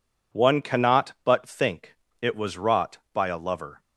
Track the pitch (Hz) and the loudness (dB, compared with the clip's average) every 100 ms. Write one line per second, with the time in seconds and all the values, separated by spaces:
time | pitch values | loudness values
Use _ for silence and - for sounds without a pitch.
0 | _ _ _ 101 127 147 - 127 120 131 | _ _ _ 2 2 2 -2 0 4 2
1 | - - - 123 - - 127 82 - _ | 0 -6 0 0 -2 -4 -4 -4 -18 _
2 | _ _ 120 107 104 90 107 107 82 - | _ _ -6 -4 -8 -4 0 0 0 -10
3 | _ 104 95 85 85 87 73 73 _ | _ -4 -4 -4 -6 -6 -8 -18 _